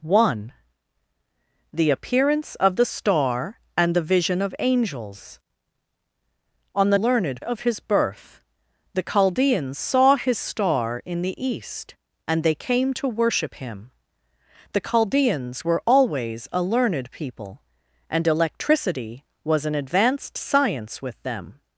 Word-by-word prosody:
"One. 155 - +2 1.2
The 160 -1 +2
appearance 275 - +1
of 195 -1 +3
the 240 +3 +3
Star 145 - -1 0.2
and 170 0 +3
the 175 - +4
Vision 180 +2 +1
of 195 -1 -3
Angels 145 - -2 1.3
on 195 0 +3
the 200 - +5
learned 200 - +1
of 240 -2 -4
His 240 -3 0
birth. - - -2 0.5
The 185 - 0
Chaldeans 195 - +1
saw 265 +2 +5
His 250 -3 -1
'star 120 - -1
in 175 -1 -4
the 185 +1 -3
east,' 260 -1 -6 0.3
and 160 0 0
they 160 -1 +3
came 255 - 0
to 265 +1 -2
worship 230 - 0
Him. 115 -2 -11 0.8
The - - +1
Chaldeans 225 - +1
were 170 0 0
always 135 - +2
a 180 - 0
learned 185 - 0
people, 115 - -10 0.5
and 165 +1 -1
electricity 160 - 0 0.2
was 155 -1 +1
an 150 - -2
advanced 190 - 0
science 140 - 0
with 130 -2 -8
them. 120 - -8
180 Hz, 125 wpm, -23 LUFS, -, 1.3 s, the